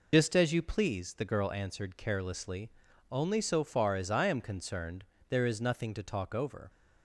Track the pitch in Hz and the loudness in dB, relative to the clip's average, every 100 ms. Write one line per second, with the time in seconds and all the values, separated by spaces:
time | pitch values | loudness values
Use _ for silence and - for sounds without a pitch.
0 | _ 156 151 180 165 170 165 - 202 98 | _ 6 6 4 4 2 0 0 0 0
1 | 87 - 104 104 98 101 98 - 98 - | -6 -8 0 2 2 -2 -4 -6 -8 -6
2 | - 98 92 87 - 92 110 - - - | -2 -2 -2 -6 -6 -8 -8 -16 -20 -20
3 | _ 131 165 220 202 165 147 127 107 95 | _ -2 0 0 2 0 2 2 2 2
4 | 92 110 196 139 - 95 - 95 82 92 | 0 2 2 0 -4 -8 -6 -6 -6 -8
5 | - _ _ 127 123 107 120 120 113 104 | -14 _ _ 0 0 0 -2 -2 -6 -8
6 | 95 101 92 110 143 - 65 _ _ _ | -6 -6 -4 -4 -4 -8 -16 _ _ _